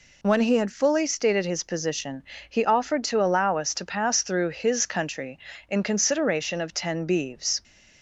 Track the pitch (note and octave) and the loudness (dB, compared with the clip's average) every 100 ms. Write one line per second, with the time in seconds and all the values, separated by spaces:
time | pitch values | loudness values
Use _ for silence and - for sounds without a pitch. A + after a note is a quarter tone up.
0 | _ - G3+ A3 A3+ A#3+ G#3 - C#4 D#4 | _ -2 2 4 4 4 2 2 2 2
1 | D#4 - A3+ G3+ F3 E3+ - E3 D#3+ D3+ | 0 0 2 2 0 -4 -4 -4 -2 -4
2 | C#3+ C3+ - - - A#3 G#3+ A3+ B3 D4+ | -6 -10 -12 -18 -4 0 2 2 2 -2
3 | A#3 A3+ F#3+ F3+ G3 D#3+ D3+ - F#3 G3+ | 0 2 2 4 2 0 -2 -6 -6 -2
4 | A3+ B3 - F#3 F3 D3+ A3+ A#3+ - F3+ | 0 0 0 0 0 0 0 0 -2 -2
5 | D#3 - C3+ C3 - - - G3+ G3 G#3+ | -4 -6 -10 -12 -18 -20 -4 -2 0 0
6 | - C#4+ C#4+ D#3 - E3+ E3 - F3 E3 | 2 2 2 0 -2 -4 -4 -4 -4 -4
7 | D#3+ F3+ C3+ A#2+ - - - - - _ | 0 0 -2 -6 -4 -4 -6 -20 -20 _